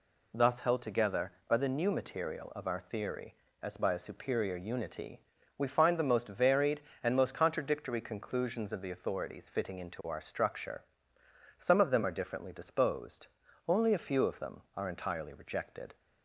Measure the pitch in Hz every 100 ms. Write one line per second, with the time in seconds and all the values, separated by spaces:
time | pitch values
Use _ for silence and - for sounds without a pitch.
0 | _ _ _ 113 120 123 127 123 - 104
1 | 107 92 90 - _ 117 131 135 190 147
2 | - 95 85 82 - - 95 90 - 113
3 | 104 - - - _ _ 107 - 101 90
4 | - 101 - 120 101 90 95 127 90 -
5 | 62 - _ _ _ - 139 - 165 170
6 | 147 120 - 104 127 135 143 147 - -
7 | 120 127 131 - 160 165 139 147 - 120
8 | 113 104 - 127 123 120 104 101 95 90
9 | 113 95 80 - - - 104 92 87 -
10 | 85 78 - - 107 - - - _ _
11 | _ _ _ - - _ - 202 165 123
12 | 95 87 90 - 95 87 - - 120 69
13 | 60 - - _ _ - - 190 226 202
14 | - 135 104 - 60 - _ - 98 87
15 | 95 85 73 71 - 92 - - - -
16 | _ _